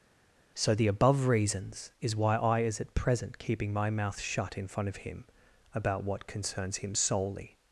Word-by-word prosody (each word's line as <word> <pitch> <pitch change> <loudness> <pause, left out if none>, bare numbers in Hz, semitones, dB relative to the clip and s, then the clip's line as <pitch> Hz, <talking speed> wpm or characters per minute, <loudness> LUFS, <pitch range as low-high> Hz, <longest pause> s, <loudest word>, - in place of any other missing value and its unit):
So - - +4
the 110 +1 +3
above 130 +6 +5
reasons 105 -2 +1
is 115 -3 -1
why 110 0 +3
I 115 0 +3
is 115 -2 0
at - - -8
present 125 -3 0
keeping 110 -3 -3
my 105 +1 0
mouth 105 -2 -3
shut - - -3
in 95 -1 -6
front 105 +1 -4
of 100 -1 -5
him - - -11 0.5
about 100 0 -1
what 100 0 -5
concerns 100 -1 -4
him 100 0 -7
solely. 100 -2 0
105 Hz, 180 wpm, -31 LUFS, 100-115 Hz, 0.5 s, above